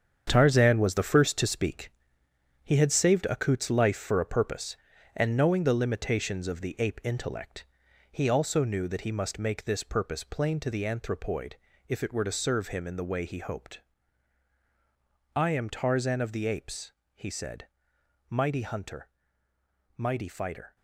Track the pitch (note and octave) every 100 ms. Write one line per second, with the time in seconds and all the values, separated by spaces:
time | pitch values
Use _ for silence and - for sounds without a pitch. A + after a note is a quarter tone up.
0 | _ _ - A#2+ C#3+ B2+ A#2+ A2+ G#2 -
1 | - D3 C#3+ - A#2 - F2+ - - _
2 | _ _ _ _ _ _ - C#3+ D3 -
3 | F3 F#3+ - A2 - C3 - A#2+ A2 -
4 | - F#2+ E2 B2 G#2+ - - - _ _
5 | - - A2+ A#2+ D#3 F#3 D3+ A#2+ B2 A2
6 | - A2 - F#2+ F2+ E2+ F#2 - A2+ -
7 | A#2+ A#2+ - A#1 - - - _ _ _
8 | _ - C3 B2+ D#3 D#3+ B2 G2+ F2+ F2+
9 | A2 G#2+ F#2+ - A2 G#2 - G2+ - A2+
10 | - D#2+ - - D3+ D#3+ C#3 A2 G2+ A2+
11 | - F#2+ - D#2+ B1+ - _ _ _ B2
12 | B2 A#2 G2 - - A#2+ G2+ F#2+ F2 F2+
13 | F2+ F#2 F2 F2+ - F2 - - _ _
14 | _ _ _ _ _ _ _ _ _ _
15 | _ _ _ C#3 E3 D3 A2+ - B2+ C3
16 | B2+ B2 A#2 A2 G#2+ G2+ - - - _
17 | _ _ G#2 - C2 A#1 - _ _ _
18 | _ _ _ A#2+ C#3+ C#3+ G#2+ A2 - C#2
19 | - _ _ _ _ _ _ _ _ -
20 | A#2+ B2+ F#2+ - F#2+ E2 - _